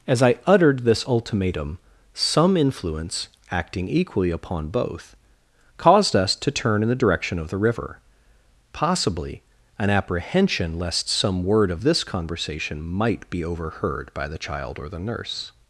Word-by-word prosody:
As 130 -2 +3
I 125 -1 +5
uttered 160 -10 +6
this 115 -2 +3
ultimatum, 95 - -2 0.4
some 175 +5 +4
influence, 90 - -2 0.2
acting 90 0 -4
equally 110 - 0
upon 85 -2 -6
both, - - -5 0.6
caused 170 - +6
us 95 -1 +3
to 145 - -2
turn 110 -6 +1
in 110 - +1
the 125 - +2
direction 120 -6 +1
of 80 -2 -7
the 100 - -5
river; 115 +4 -1 0.7
possibly - - -1 0.3
an 100 - 0
apprehension 95 - 0
lest 85 -1 -2
some 90 -1 +1
word 105 0 +3
of 90 +5 -7
this 160 +4 +3
conversation 80 -4 -6
might 95 +6 -2
be 90 -3 -5
overheard 80 -1 -6
by - - -6
the - - -10
child - - -8
or 75 - -11
the 85 - -11
nurse. 115 +4 -6
100 Hz, 150 wpm, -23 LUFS, 85-125 Hz, 0.7 s, uttered